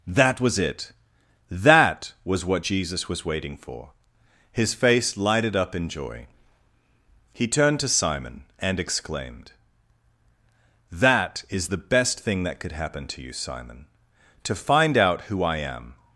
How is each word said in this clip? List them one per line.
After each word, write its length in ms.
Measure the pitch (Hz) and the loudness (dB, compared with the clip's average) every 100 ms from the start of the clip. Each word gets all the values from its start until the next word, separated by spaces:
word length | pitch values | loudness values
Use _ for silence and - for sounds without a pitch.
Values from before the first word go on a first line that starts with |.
| - | -2
That 340 | 90 131 - | 2 2 4
was 160 | 123 101 | 0 2
it! 340 | 80 - - _ _ _ _ _ _ | -2 -4 -14 _ _ _ _ _ _
That 640 | 90 117 160 117 80 - - | 2 6 8 6 0 -12 -12
was 220 | 90 92 | -2 -2
what 180 | 87 92 | 2 0
Jesus 480 | - 98 85 90 - | 0 -2 -2 -6 -6
was 160 | 87 | -6
waiting 320 | 85 78 71 69 | -4 -4 -6 -12
for! 340 | - 62 - _ _ _ _ _ _ | -14 -14 -14 _ _ _ _ _ _
His 220 | - 110 | -2 -2
face 440 | - 123 120 113 101 | 4 4 4 2 -2
lighted 380 | 101 113 113 | 2 2 2
up 200 | 98 90 | 0 -2
in 140 | 90 82 | -4 -6
joy. 380 | 73 64 58 57 _ _ _ _ _ _ _ _ _ _ | -6 -10 -10 -18 _ _ _ _ _ _ _ _ _ _
He 140 | - 117 | -4 0
turned 320 | 147 147 147 | 2 2 2
to 80 | 139 | 0
Simon, 540 | - 85 71 62 69 - _ | 0 0 -2 -8 -14 -20 _
and 200 | 95 92 | -4 -2
exclaimed: 720 | 85 - - 73 64 58 - _ _ _ _ _ _ _ _ _ _ _ _ _ _ | -4 -6 -6 -8 -8 -14 -20 _ _ _ _ _ _ _ _ _ _ _ _ _ _
"That 520 | 85 131 123 90 - - | 2 4 4 0 -8 -8
is 200 | 98 85 | -6 -4
the 100 | 92 | -6
best 420 | - 123 123 - | 2 2 2 -2
thing 240 | - 95 | -2 -2
that 160 | 87 69 | -2 -6
could 120 | 87 | -10
happen 360 | 78 78 73 69 | -6 -6 -6 -12
to 140 | - | -12
you, 120 | 64 | -12
Simon, 520 | - - 62 60 60 - _ _ _ _ _ | -10 -10 -10 -12 -18 -20 _ _ _ _ _
to 120 | - | -6
find 420 | 104 - 147 160 120 | -4 2 4 4 6
out 260 | 95 87 | 4 2
who 200 | - 98 | -4 -2
I 140 | 85 80 | 0 0
am! 360 | 71 60 58 - _ | -4 -8 -14 -20 _